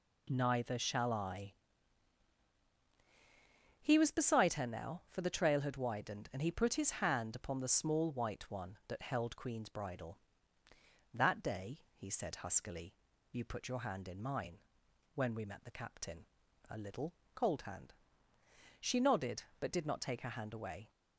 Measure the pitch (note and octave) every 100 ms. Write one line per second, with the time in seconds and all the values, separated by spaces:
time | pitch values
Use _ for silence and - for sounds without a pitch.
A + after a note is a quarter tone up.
0 | _ _ - C3 B2 B2 A#2 B2 - C3
1 | A#2+ A2 F#2+ F#2 G2 _ _ _ _ _
2 | _ _ _ _ _ _ _ _ _ _
3 | _ - - - - _ _ _ - D#4
4 | D#4 - C#4+ C#4+ F3+ - B2 A2+ A2+ E3+
5 | - - F3 - E3 C#3+ C#3+ C3 B2 G#2+
6 | - G#2 G#2+ C3+ E3 - A#3 - D4 -
7 | F#3 C3 A2 A2+ - C3+ B2+ - D#3 D#3
8 | E3 C3 A2+ G2 - G2+ F#2 G#2+ - -
9 | - B2 A#2 - C3 A2+ G#2+ G#2+ G2 F2+
10 | E2 G2 _ _ _ _ - - - -
11 | _ A#2+ C#3 A3 D3 F#2+ F#2+ D3 - _
12 | G2 - E2 - - - - E2+ F2 _
13 | _ _ _ B2 A2+ A#2+ - B2+ A2+ F#2+
14 | F#2 F2+ B2 C3+ F2 E2+ _ _ _ _
15 | _ - B2+ A2 G2+ G2 - - A#2 -
16 | - E2 - _ _ _ - A2+ G2+ A2
17 | D#3 _ _ - A3+ C#3+ - F#2+ C2+ -
18 | _ _ _ _ _ - - - - B3
19 | C4+ A#3+ B2+ A2 - - - F3 D3+ -
20 | - B2 B2+ A2+ G#2+ A2+ G#2 E2+ G#2+ _
21 | _